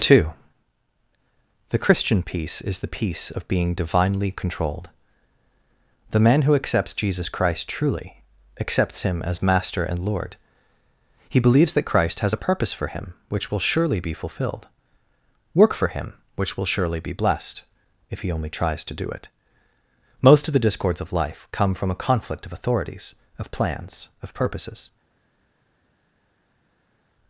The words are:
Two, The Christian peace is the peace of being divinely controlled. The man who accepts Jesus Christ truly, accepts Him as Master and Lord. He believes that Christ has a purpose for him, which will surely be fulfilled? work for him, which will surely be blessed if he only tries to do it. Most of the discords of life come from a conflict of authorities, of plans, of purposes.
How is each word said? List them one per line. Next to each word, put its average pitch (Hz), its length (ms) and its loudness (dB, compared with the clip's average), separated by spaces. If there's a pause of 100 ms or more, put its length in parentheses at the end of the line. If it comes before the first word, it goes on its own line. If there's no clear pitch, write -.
Two, 98 320 6 (1400)
The 117 80 -2
Christian - 460 4
peace - 360 -4
is 95 200 -2
the - 140 -6
peace - 360 -2
of - 180 -6
being 87 280 2
divinely 95 560 0
controlled. 80 580 -4 (1200)
The 110 100 2
man 120 220 6
who 147 140 4
accepts - 400 -2
Jesus 90 340 -2
Christ - 400 -2
truly, - 460 -4 (440)
accepts - 440 0
Him 90 180 0
as 87 220 -2
Master 92 400 2
and 85 200 -2
Lord. 95 340 -4 (920)
He 131 100 4
believes 127 340 6
that 143 120 0
Christ 85 360 2
has 101 120 2
a - 60 0
purpose - 360 -2
for - 140 -6
him, - 300 -10 (160)
which 104 200 -4
will 101 80 -2
surely 156 400 0
be 82 140 -4
fulfilled? - 540 -6 (880)
work 202 180 6
for 92 160 -2
him, - 240 -6 (220)
which - 240 -4
will 95 80 -2
surely 82 320 -2
be 80 160 -6
blessed - 480 -2 (480)
if - 100 -8
he 92 100 -2
only 78 200 -4
tries 78 340 -2
to - 80 -8
do - 160 -6
it. - 200 -10 (920)
Most 143 260 8
of 151 60 -2
the 139 60 2
discords 101 420 0
of 90 140 -6
life 78 360 -2
come 98 220 2
from 92 180 -2
a 90 40 -2
conflict - 500 -2
of 85 80 -12
authorities, - 640 -4 (240)
of - 120 -10
plans, - 580 -6 (120)
of - 140 -14
purposes. - 560 -6 (2500)